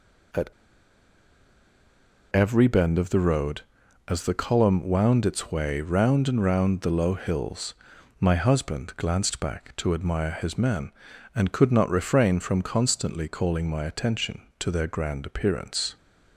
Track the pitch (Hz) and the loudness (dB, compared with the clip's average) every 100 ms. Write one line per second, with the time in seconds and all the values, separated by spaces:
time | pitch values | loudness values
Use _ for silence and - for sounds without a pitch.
0 | _ _ _ - - _ _ _ _ _ | _ _ _ -6 -6 _ _ _ _ _
1 | _ _ _ _ _ _ _ _ _ _ | _ _ _ _ _ _ _ _ _ _
2 | _ _ _ 95 101 117 123 104 85 82 | _ _ _ 2 4 6 6 4 4 2
3 | 87 98 87 78 73 73 - _ _ _ | 2 2 2 0 -2 -8 -14 _ _ _
4 | - 87 - 90 - 120 107 92 92 92 | -6 -4 -4 -6 0 4 4 2 2 2
5 | 110 123 104 - - 82 76 71 80 90 | 4 4 2 -4 -6 -4 -2 -4 0 2
6 | 117 139 135 123 95 92 95 92 87 85 | 4 2 0 0 2 2 2 0 0 0
7 | 85 92 - 78 58 - - - - - | 0 -2 -4 -4 -4 -8 -14 -14 -20 -20
8 | - _ 92 85 104 135 - 71 64 - | -20 _ 2 4 2 0 0 -8 -8 -6
9 | 82 90 101 - 78 - - - 92 82 | -2 0 -2 -4 -6 -8 -14 -6 -2 -2
10 | 90 82 78 - 85 - 127 92 67 _ | -2 -2 -2 -4 -6 -2 -2 -2 -8 _
11 | - - - 120 95 - 131 117 98 90 | -20 -20 -10 -2 -2 2 4 4 2 0
12 | - 139 107 90 - 92 - 113 123 - | 2 2 4 2 0 -4 -2 -2 0 -2
13 | - 82 78 - 90 82 82 78 76 - | -4 -6 -8 -2 -2 0 -2 -4 -6 -4
14 | 117 110 - - - _ - 85 80 - | -4 -2 -6 -8 -20 _ -4 -2 -4 -4
15 | 76 69 69 - 104 82 - - - - | -6 -6 -8 -4 -2 -2 -6 -8 -8 -10
16 | _ _ _ | _ _ _